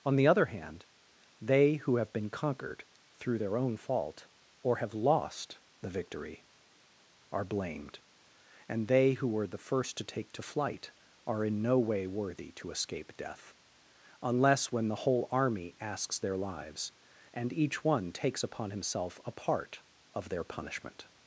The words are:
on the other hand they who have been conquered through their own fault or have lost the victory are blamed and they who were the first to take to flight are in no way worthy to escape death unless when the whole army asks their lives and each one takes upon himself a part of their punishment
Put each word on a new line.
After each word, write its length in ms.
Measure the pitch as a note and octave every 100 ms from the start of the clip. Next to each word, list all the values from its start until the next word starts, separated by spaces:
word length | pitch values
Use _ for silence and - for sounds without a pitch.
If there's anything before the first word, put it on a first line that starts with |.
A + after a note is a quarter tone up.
on 120 | C#3
the 120 | C3+ C#3
other 180 | G3+
hand 400 | D#3+ G#2 D#2+ D#2+ - _ _ _ _ _
they 340 | A2+ C3+ C#3+
who 240 | D3+ C3+ B2
have 140 | A2
been 200 | A2 G#2
conquered 540 | - D3+ C3 - - - _ _
through 240 | - - A2+
their 180 | G2+
own 220 | A2+ C3 A2
fault 480 | - B2 D2+ - - _ _ _
or 140 | B2+ A#2+
have 180 | A2+
lost 640 | G#2+ B2 D#3 - - - - _ _
the 80 | G2
victory 540 | F#2 - D2+ D2+ D#2+ _ _ _ _ _ _ _ _ _
are 140 | F#2+
blamed 540 | G2 G#2 F2+ D2+ C#2+ - _ _ _ _ - - -
and 200 | A2+ G#2+
they 260 | C3 C3+
who 140 | C3 C3+
were 200 | G#2+ G2+
the 120 | -
first 380 | - C3+ B2 -
to 60 |
take 300 | G#2+ - G#2
to 100 | -
flight 480 | - D3+ C#3 - - - - _ -
are 180 | A2
in 160 | G#2+ G#2+
no 180 | A2+ C3
way 280 | A2+ G#2 F#2+
worthy 440 | G2+ G2 - D#2+
to 180 | - F2+
escape 460 | E2 - D#2+ D#2 -
death 360 | D2 D2+ - - _ _ _ - - -
unless 480 | B2+ B2 C3+ C#3 -
when 180 | A#2 A2
the 140 | G#2+
whole 260 | C#3 B2+ -
army 440 | B2+ C3+ G#2 F2 -
asks 380 | G#2+ G2 - -
their 200 | G2+ F#2+
lives 560 | G2 E2 D#2 D2+ - _ _ - -
and 220 | B2 A#2+
each 320 | E3 D3 -
one 260 | D#3 C#3 F2+
takes 320 | - C#3 -
upon 280 | - - G#2+
himself 500 | G2+ - G#2 F2+ -
a 60 | -
part 520 | - - B2 - - - _ _
of 160 | G#2+ F#2
their 140 | F2
punishment 640 | - - - - - - - _